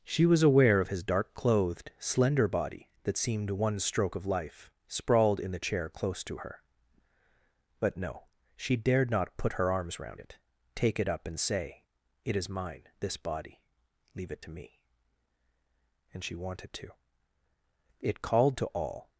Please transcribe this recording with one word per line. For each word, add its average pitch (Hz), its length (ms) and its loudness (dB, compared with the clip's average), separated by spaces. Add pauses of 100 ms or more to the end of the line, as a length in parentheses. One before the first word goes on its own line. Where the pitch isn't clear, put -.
She - 220 2
was 170 180 6
aware 131 360 8
of 92 100 0
his 92 140 -4
dark 95 300 -2
clothed, 101 640 0
slender 127 480 2
body, 87 420 -4 (140)
that 101 140 -2
seemed 107 320 -2
one 104 300 0
stroke 95 360 0
of 92 100 -6
life, 92 460 -4 (160)
sprawled 110 520 4
in 92 120 -4
the 90 80 -6
chair 82 300 -4
close - 340 -4
to - 140 -8
her. - 260 -12 (1160)
But 104 180 0
no; 87 280 -8 (320)
she - 180 -2
dared 127 360 2
not 95 260 -2
put - 160 -2
her 92 180 2
arms 90 280 -4
round - 220 -14
it, - 200 -20 (360)
take - 260 0
it 95 80 0
up, 80 180 -4
and 82 120 -6
say, 90 440 -4 (420)
"It 107 120 -2
is 90 120 -2
mine, 92 360 -8 (160)
this 95 160 -4
body. 78 440 -8 (540)
Leave 92 160 -10
it 76 120 -12
to - 80 -14
me." 80 320 -16 (1300)
And 90 100 -10
she - 120 -8
wanted 90 400 -10
to. - 160 -14 (1120)
It - 180 -4
called 123 380 4
to 113 80 -2
all - 440 -8 (100)